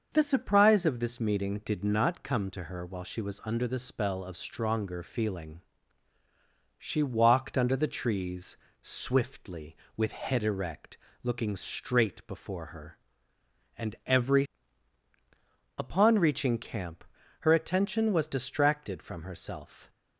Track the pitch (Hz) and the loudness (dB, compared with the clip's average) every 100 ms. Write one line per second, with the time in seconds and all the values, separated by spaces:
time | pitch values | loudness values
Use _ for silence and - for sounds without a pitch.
0 | _ - 294 262 - 202 214 214 165 123 | _ 0 2 0 4 6 8 6 4 0
1 | 117 - 107 101 98 101 - 98 104 104 | -2 0 0 2 0 -2 -2 -2 0 2
2 | 131 175 - 120 98 92 82 90 90 92 | 0 -2 -4 -2 -2 -6 -8 -8 -6 -8
3 | 90 - 101 98 110 113 120 127 - - | -6 -6 -6 -6 -4 -2 -2 -2 -6 -2
4 | 101 92 92 90 - - 110 110 98 90 | -2 -2 -6 -8 -8 -4 -2 -2 -4 -6
5 | 85 - 110 90 80 80 _ _ _ _ | -6 -4 -2 -4 -10 -14 _ _ _ _
6 | _ _ _ _ _ _ _ _ - 156 | _ _ _ _ _ _ _ _ -6 -2
7 | 143 113 113 127 131 - 123 131 147 - | 0 4 6 6 2 0 2 2 0 0
8 | 123 101 90 90 - - _ _ - - | 0 0 -2 -6 -10 -16 _ _ -4 0
9 | - 127 120 - - 85 76 - - - | 2 2 0 -8 -10 -10 -10 -18 -16 -2
10 | 110 - - 127 107 95 90 76 - - | -2 -2 -2 0 0 -2 -4 -6 -16 -20
11 | _ _ 120 120 107 98 - - - 123 | _ _ -4 -2 -2 0 0 -2 2 2
12 | 110 - - 95 - 90 80 82 87 - | 2 -2 -14 -12 -8 -8 -8 -12 -14 -18
13 | _ _ _ _ _ _ _ - 113 - | _ _ _ _ _ _ _ -8 -8 -6
14 | - 131 123 139 139 _ _ _ _ _ | 0 0 4 2 2 _ _ _ _ _
15 | _ _ _ _ _ _ _ - 120 180 | _ _ _ _ _ _ _ -10 -4 4
16 | 220 220 165 135 131 117 - 107 90 82 | 4 6 2 2 0 -2 -4 -6 -6 -8
17 | - _ _ _ 156 160 160 185 196 220 | -20 _ _ _ 2 2 2 0 0 0
18 | 220 180 147 131 - - 143 151 - 90 | 2 0 0 -2 -4 2 2 2 -6 -10
19 | - 90 90 87 - 85 73 - - _ | -8 -10 -8 -8 -8 -8 -12 -20 -20 _
20 | _ | _